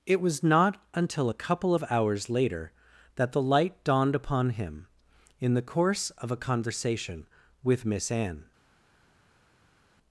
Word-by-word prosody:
It 190 0 +3
was 170 -6 0
not 175 +5 +5 0.2
until 160 -7 0
a 115 - 0
couple 175 - 0
of 165 -4 +2
hours 105 -3 0
later 110 -11 -1 0.4
that 125 -1 0
the 145 - +2
light 145 +7 +2
dawned 135 0 +3
upon 130 -3 0
him, 85 -10 -8 0.5
in 125 -1 +2
the 125 - +1
course 190 +3 0
of 120 - -10
a 125 - -1
conversation 115 - -3 0.4
with 125 -1 +2
Miss 105 +1 -2
Anne. 90 -10 -4
125 Hz, 145 wpm, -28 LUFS, 115-155 Hz, 0.5 s, not